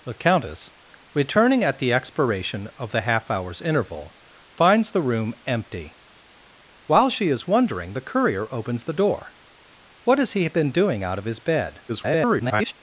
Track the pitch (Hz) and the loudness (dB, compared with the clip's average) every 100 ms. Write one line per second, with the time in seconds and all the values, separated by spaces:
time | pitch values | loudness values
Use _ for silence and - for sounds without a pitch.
0 | - 113 165 185 87 80 - - - - | -12 0 2 2 0 -12 -12 -16 -20 -20
1 | - 147 139 208 240 262 170 - 127 123 | -6 -2 2 4 4 4 2 0 2 2
2 | - - 127 98 92 104 104 - 123 117 | 0 -2 0 0 -4 -8 -10 -10 -4 -2
3 | 101 113 - 101 90 85 165 156 98 78 | 0 -2 0 -4 -4 -6 -2 -2 -2 -10
4 | 71 - - - - - 170 214 220 190 | -14 -20 -20 -20 -20 2 4 4 2 0
5 | 135 113 110 - - 117 - 92 80 - | 0 0 -2 -6 -4 -4 -4 -10 -12 -18
6 | - - - - - - - - - 160 | -20 -20 -20 -20 -20 -20 -20 -20 2 2
7 | 254 - 190 127 - 220 240 95 87 110 | 4 0 0 -2 0 2 2 -2 -6 -10
8 | - 262 247 98 110 123 110 120 - 156 | -4 -2 0 -2 -4 -6 -6 -6 -4 0
9 | 202 117 - - - - - - - - | 0 0 -8 -20 -20 -20 -20 -20 -20 -4
10 | - 269 254 202 165 175 147 165 202 113 | 2 2 2 0 0 2 2 2 2 0
11 | 92 95 104 113 - 160 85 - - 113 | -2 -4 -4 -4 0 0 -2 -8 -8 -6
12 | - 160 240 156 120 104 214 - | -2 0 2 0 0 0 -2 -4